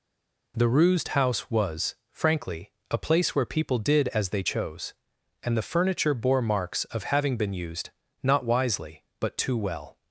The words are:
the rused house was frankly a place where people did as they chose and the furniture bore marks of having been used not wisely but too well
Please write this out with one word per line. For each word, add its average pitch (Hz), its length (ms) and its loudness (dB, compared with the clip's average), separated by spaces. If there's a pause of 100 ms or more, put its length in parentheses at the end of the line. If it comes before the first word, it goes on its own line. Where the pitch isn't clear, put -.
(580)
the 117 120 4
rused 170 400 4
house 127 420 0
was 92 440 0 (160)
frankly 101 600 -2 (180)
a 117 80 0
place - 380 0
where 131 100 2
people 147 320 -2
did 143 300 2
as 104 220 -2
they 98 140 -2
chose 90 500 -4 (500)
and 117 140 0
the 110 120 -2
furniture 175 460 0
bore 127 280 2
marks 104 440 -2
of - 180 -6
having 139 340 0
been 101 160 0
used 85 340 -6 (340)
not 135 220 2
wisely 117 580 -2 (160)
but - 200 -4
too 131 180 -2
well 85 400 -4 (140)